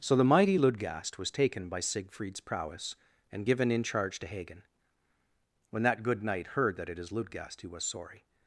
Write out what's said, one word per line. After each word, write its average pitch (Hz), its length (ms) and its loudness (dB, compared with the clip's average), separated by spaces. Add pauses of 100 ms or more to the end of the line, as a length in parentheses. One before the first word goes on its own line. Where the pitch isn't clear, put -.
So - 120 4
the 127 80 8
mighty 185 340 8
Ludgast 104 600 0
was 92 120 -6
taken 110 380 0
by 90 120 -4
Siegfried's 95 600 -6
prowess, 87 560 -6 (340)
and 101 160 -6
given 123 280 4
in 117 100 2
charge 98 380 -2
to 98 80 -10
Hagen. 87 340 -10 (1080)
When 110 100 -2
that 113 220 2
good 113 180 0
knight 98 260 -4
heard 113 280 0
that 85 120 -8
it 85 120 -8
is 87 100 -10
Ludgast 101 520 -8
he 92 60 -12
was 85 160 -12
sorry. 87 400 -10 (220)